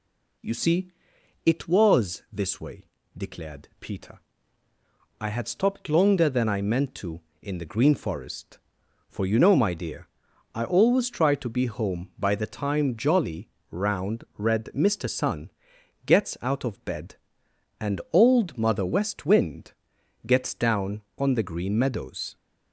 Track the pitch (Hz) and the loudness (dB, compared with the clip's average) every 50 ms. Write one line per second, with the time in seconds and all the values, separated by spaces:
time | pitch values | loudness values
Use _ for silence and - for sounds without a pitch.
0 | _ _ _ _ _ _ _ _ - 107 113 - - 165 170 180 180 - _ _ | _ _ _ _ _ _ _ _ -6 -6 -4 0 0 0 0 0 -2 -8 _ _
1 | _ _ _ _ _ _ _ _ _ 165 165 - - - 170 202 220 214 185 131 | _ _ _ _ _ _ _ _ _ 0 0 0 -2 0 4 4 6 6 6 4
2 | 104 87 - - _ _ - 92 98 - - - 80 73 65 - - _ _ _ | 2 0 -6 -12 _ _ -6 -4 -4 -4 -4 -8 -10 -12 -12 -14 -18 _ _ _
3 | _ _ _ - 98 90 - - 80 78 76 71 - _ _ _ - - 104 90 | _ _ _ -8 -8 -8 -8 -10 -10 -10 -12 -14 -18 _ _ _ -10 -10 -10 -10
4 | - - - - _ _ _ _ _ _ _ _ _ _ _ _ _ _ _ _ | -10 -16 -20 -20 _ _ _ _ _ _ _ _ _ _ _ _ _ _ _ _
5 | _ _ _ _ 107 107 104 120 - - - - - 196 196 - _ - 147 165 | _ _ _ _ -6 -4 -2 -4 -4 -6 -4 0 0 0 0 -2 _ 0 2 4
6 | 196 208 202 165 165 151 127 123 113 110 104 98 101 101 110 131 143 131 _ - | 4 4 4 4 2 2 2 2 0 2 0 0 0 0 0 0 0 -2 _ -8
7 | - 87 80 82 _ _ _ _ - 101 95 87 85 80 - 107 127 147 147 - | -8 -8 -8 -8 _ _ _ _ -8 -8 -6 -6 -6 -4 0 4 4 4 4 2
8 | - 107 87 73 64 65 - - - _ - _ _ _ _ _ _ _ _ _ | 0 -4 -4 -4 -8 -10 -14 -14 -16 _ -20 _ _ _ _ _ _ _ _ _
9 | _ _ - - 98 95 104 117 156 202 196 143 113 95 90 80 87 80 69 - | _ _ -4 -2 0 2 4 4 6 6 6 4 4 2 0 -4 -6 -8 -8 -10
10 | 85 _ _ _ _ _ _ _ _ _ _ 117 117 - 180 180 220 240 247 262 | -14 _ _ _ _ _ _ _ _ _ _ -6 -4 0 4 4 4 4 4 0
11 | 247 - - - 165 147 143 135 - 120 117 123 127 120 - - 110 98 92 87 | -2 -4 -2 0 2 2 2 0 -4 -4 -2 -2 -2 -2 -2 -2 -2 -2 -2 -4
12 | 92 - _ - 98 98 104 101 110 - - - 143 139 147 151 147 135 120 110 | -6 -10 _ -2 0 0 0 0 -2 -6 -6 -6 -4 -2 0 0 0 0 -2 -2
13 | - 147 170 190 131 92 80 87 107 _ _ _ _ _ - 87 98 104 101 92 | 0 2 2 2 0 -2 -6 -8 -10 _ _ _ _ _ -6 -2 0 0 0 0
14 | 95 101 110 117 - _ _ - 104 113 113 110 113 - - 127 160 208 - - | -2 -4 -4 -6 -8 _ _ -4 -2 0 0 0 -4 -6 -2 0 0 0 0 -2
15 | - - - - 156 135 92 73 80 - _ _ _ _ _ _ _ _ _ _ | -6 -8 -4 -2 -2 -2 -2 -4 -8 -12 _ _ _ _ _ _ _ _ _ _
16 | _ - 156 202 208 - - - - 127 139 135 - 120 101 _ _ - 85 78 | _ 2 2 2 2 -2 -12 -6 -4 -4 -4 -2 -4 -6 -6 _ _ -6 -6 -6
17 | 85 - - _ _ _ _ _ _ _ _ _ _ _ _ _ 107 104 98 90 | -8 -12 -16 _ _ _ _ _ _ _ _ _ _ _ _ _ -2 -2 -2 -2
18 | - _ - 180 226 254 254 247 208 170 - 113 110 113 107 104 95 90 113 196 | -4 _ 4 6 6 6 6 2 0 -2 -4 0 0 0 2 0 0 0 0 -2
19 | 214 - - - - 139 208 202 104 80 69 - - - _ _ _ _ _ _ | -2 -2 -8 -8 2 2 4 4 4 0 -6 -12 -16 -18 _ _ _ _ _ _
20 | _ _ _ _ - 104 123 131 - - - _ 120 117 110 101 98 98 104 107 | _ _ _ _ 0 0 0 0 0 -6 -6 _ 0 0 0 0 -2 -4 -6 -8
21 | _ _ _ - 139 139 131 117 101 87 82 85 90 95 104 113 127 135 117 82 | _ _ _ -4 -2 0 0 0 -2 -2 -4 -4 -2 0 0 2 0 0 -2 -4
22 | 69 67 - - - - - _ _ _ _ _ _ _ | -8 -8 -10 -12 -12 -12 -14 _ _ _ _ _ _ _